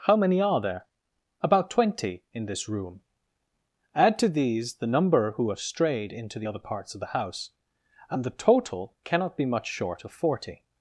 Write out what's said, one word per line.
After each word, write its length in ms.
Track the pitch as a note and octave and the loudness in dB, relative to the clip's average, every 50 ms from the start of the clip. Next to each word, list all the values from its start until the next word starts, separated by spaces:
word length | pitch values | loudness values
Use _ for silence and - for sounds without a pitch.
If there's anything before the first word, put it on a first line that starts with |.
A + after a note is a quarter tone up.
| - | 6
How 100 | - G#3 | 6 4
many 260 | A3 G3 F#3 F#3 F#3 | 6 6 4 4 2
are 180 | G3 G3+ F3+ B2+ | 2 2 2 0
there? 280 | G2+ G2 F2+ F2+ - _ _ _ _ _ _ _ _ _ _ _ | 0 -2 -4 -4 -10 _ _ _ _ _ _ _ _ _ _ _
About 280 | - E3 G3 F#3+ F3 - | 2 4 4 2 2 2
twenty 540 | - - A#3 G#3+ - - - G2 F2+ F2+ _ _ | 2 2 2 2 0 -2 -6 -6 -6 -8 _ _
in 140 | _ A#2 A2 | _ -8 -6
this 240 | G2+ G2 - - - | -6 -6 -8 -6 -6
room. 320 | G#2+ G2+ F#2+ F2+ F2+ F#2+ _ _ _ _ _ _ _ _ _ _ _ _ _ _ _ _ _ _ _ | -6 -6 -6 -8 -12 -16 _ _ _ _ _ _ _ _ _ _ _ _ _ _ _ _ _ _ _
Add 240 | D3 E3+ A3 A3 - | 4 4 4 4 2
to 100 | A#3+ G3+ | 0 2
these 460 | D#3 D3+ C3+ B2 A2+ A2+ A#2 A#2+ - | 2 2 0 2 0 -2 -4 -6 -8
the 120 | _ - | _ -2
number 440 | A#2 A#2+ C#3+ F#3 F#3 E3 B2+ G#2+ G#2+ | 0 2 2 4 4 4 4 4 2
who 180 | G2+ - B2 G#2+ | 0 0 -2 -2
have 100 | G2 - | -2 -4
strayed 540 | - - - - E3 D#3+ C#3 A2+ G#2 G2 - | -6 -10 0 0 0 0 0 -2 -6 -8 -8
into 260 | A#2 A2+ G#2+ - A2 | -10 -10 -10 -8 -6
the 80 | G#2+ | -6
other 140 | G#2+ G#2 - | -6 -8 -8
parts 340 | - - A2 G2+ F#2+ - | -8 -8 -8 -8 -8 -12
of 80 | - G2+ | -10 -10
the 160 | G#2 - - | -8 -4 -4
house, 320 | C3 A2 F#2 - - - - _ _ _ _ _ _ _ _ _ _ - _ | -4 -4 -4 -8 -12 -14 -16 _ _ _ _ _ _ _ _ _ _ -10 _
and 120 | - C3 | -6 -4
the 80 | A#2+ B2 | -4 -6
total 640 | - - - - A#3+ C4 A#3+ - - F2+ F#2+ - _ _ _ | -8 2 4 6 6 6 4 -4 -10 -10 -10 -12 _ _ _
cannot 340 | - E3+ E3+ F#3 F3 - - | -2 0 0 0 -2 -2 -2
be 80 | C#3+ | 0
much 200 | B2+ A#2+ A2 - | 0 0 -2 -2
short 380 | - - - A2 F2+ F2+ - - | -6 -6 -6 -4 -4 -6 -8 -12
of 80 | G#2 | -18
forty. 540 | - - - D#3+ C#3 - - F#2 E2+ _ _ _ _ _ | -6 -2 0 0 0 -2 -8 -14 -16 _ _ _ _ _